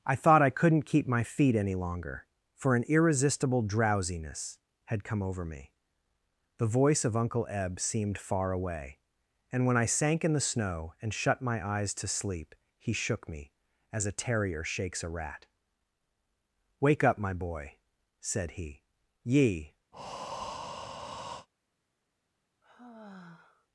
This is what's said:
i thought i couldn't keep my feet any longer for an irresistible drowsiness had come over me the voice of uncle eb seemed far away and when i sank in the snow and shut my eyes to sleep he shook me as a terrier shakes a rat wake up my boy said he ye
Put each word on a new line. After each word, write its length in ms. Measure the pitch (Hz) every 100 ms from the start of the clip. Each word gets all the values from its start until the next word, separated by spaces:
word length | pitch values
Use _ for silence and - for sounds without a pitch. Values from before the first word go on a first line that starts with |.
i 100 | -
thought 260 | 131 165 156
i 80 | 139
couldn't 340 | - 170 160
keep 240 | - 151 123
my 160 | 120
feet 320 | 113 - 139
any 200 | 110 101
longer 500 | 92 90 87 78 65 _ _ _
for 200 | _ 135
an 80 | 120 120
irresistible 720 | 156 165 139 139 - 139 123
drowsiness 960 | 107 107 110 101 90 85 76 67 - - _ _
had 180 | - 110
come 180 | - 107
over 240 | 95 92
me 280 | 82 73 - _ _ _ _ _ _ _ _ _
the 80 |
voice 400 | 117 123 139 151
of 100 | 131
uncle 300 | 110 117 120 -
eb 300 | 101 92 90
seemed 380 | - 113 104 95
far 340 | - 98 95
away 460 | 92 92 82 69 - _ _ _ _ _
and 160 | 127 127
when 100 | 123
i 80 |
sank 400 | 117 - 151 165
in 80 | 170
the 60 | 147
snow 540 | - 123 101 82 82 -
and 120 | 110
shut 280 | - 139 127
my 240 | 127 113
eyes 280 | 98 104 101
to 120 | - 104
sleep 480 | - 101 87 76 - _ _
he 140 | -
shook 360 | 107 - 113 -
me 220 | 78 71 _ _ _ _
as 140 | 110 104
a 40 |
terrier 520 | - - 113 98 78
shakes 400 | 80 - 95 -
a 60 | 85
rat 360 | 82 76 - _ _ _ _ _ _ _ _ _ _ _ _ _ _
wake 240 | 139 151
up 160 | 131 104
my 140 | 98
boy 440 | 90 87 80 71 _ _ _ _ _
said 320 | - 110 85
he 300 | - 80 69 _ _ _ _
ye 520 | 120 139 127 85 76 _ _ - - - - - - - - - - - - - - - - _ _ _ _ _ _ _ _ _ _ _ _ _ 247 226 208 190 175 170 _ _ _